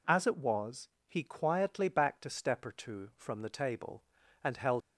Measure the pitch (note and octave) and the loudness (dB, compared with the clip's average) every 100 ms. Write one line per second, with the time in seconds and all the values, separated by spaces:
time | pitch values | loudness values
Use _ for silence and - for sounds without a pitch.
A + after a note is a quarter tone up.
0 | - F3 A#3 F3 C3+ G#2+ G#2+ B2+ - _ | 6 4 4 0 0 0 -2 -10 -18 _
1 | _ F3 - - D#3 F3 G3 - F#3+ - | _ -6 -6 -2 0 2 0 0 2 4
2 | C#3+ - C3 - - A#2+ A#2+ - - G2+ | 2 2 -12 -4 -2 -2 -4 -12 -10 -10
3 | G2 _ - G#2+ A2 - C#3 A#2 - G#2 | -10 _ -8 -6 -6 -4 -4 -4 -8 -12
4 | _ _ _ _ C#3+ A#2+ C#3 B2 _ | _ _ _ _ -6 0 0 0 _